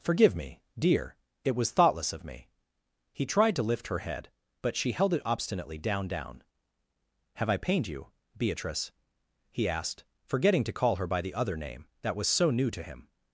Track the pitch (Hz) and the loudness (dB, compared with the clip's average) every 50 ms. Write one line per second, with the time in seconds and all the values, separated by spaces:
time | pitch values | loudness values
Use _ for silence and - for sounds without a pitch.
0 | - - 170 180 226 160 92 87 73 65 - _ _ _ _ 117 127 185 156 85 | 2 0 6 8 6 6 6 2 -6 -8 -12 _ _ _ _ 0 4 4 4 4
1 | 62 - - _ _ _ _ _ _ 135 120 123 117 - - - 175 160 - 82 | 2 -6 -14 _ _ _ _ _ _ -2 0 0 -2 0 4 6 6 6 4 2
2 | 82 - - 78 78 73 64 60 - _ _ _ _ _ _ _ _ _ _ _ | -4 -6 -6 -6 -10 -12 -12 -14 -16 _ _ _ _ _ _ _ _ _ _ _
3 | _ _ _ - 139 - - 196 220 226 180 147 110 110 117 - - - 87 85 | _ _ _ -6 -4 0 4 4 4 4 4 0 0 0 0 -2 -2 -6 -4 -4
4 | - 85 76 - - - _ _ _ _ _ _ - 120 - - - 131 107 - | -4 -4 -6 -6 -8 -14 _ _ _ _ _ _ -4 -4 -2 0 -2 -2 0 2
5 | 196 196 175 147 - 113 120 - - - 101 92 76 71 80 78 76 110 101 98 | 2 2 2 0 0 -2 -2 -2 -2 -6 -6 -6 -6 -6 -10 -4 -2 -2 -2 0
6 | 95 90 90 80 67 58 60 62 _ _ _ _ _ _ _ _ _ _ _ _ | -2 -4 -4 -6 -6 -8 -12 -16 _ _ _ _ _ _ _ _ _ _ _ _
7 | _ _ _ _ _ _ _ - 117 107 104 92 - - 190 185 110 - 76 67 | _ _ _ _ _ _ _ -2 0 2 2 0 2 0 0 0 0 -2 -6 -8
8 | - - _ _ _ _ _ 104 127 104 87 - - 85 76 - - - _ _ | -10 -14 _ _ _ _ _ -4 -2 -2 -2 -2 -6 -6 -6 -6 -8 -10 _ _
9 | _ _ _ _ _ _ _ _ _ _ _ - 110 90 82 80 - - - - | _ _ _ _ _ _ _ _ _ _ _ -2 -2 0 -2 -4 -4 -6 -10 -10
10 | - _ _ _ _ _ - 131 139 196 185 147 110 120 110 - 123 120 101 87 | -18 _ _ _ _ _ -2 2 4 4 4 4 0 -2 -2 2 2 2 2 2
11 | 95 85 92 87 85 92 76 104 127 117 85 78 76 67 60 65 76 _ _ _ | 0 0 0 -2 -2 -2 -4 -2 -2 -2 -2 -4 -6 -8 -10 -12 -16 _ _ _
12 | - 113 87 101 101 - - - 175 160 123 117 139 120 - - 82 - 67 62 | -6 -4 -2 -2 -2 -2 2 2 2 2 4 2 0 0 -2 -6 -10 -10 -12 -14
13 | - _ _ _ _ _ | -16 _ _ _ _ _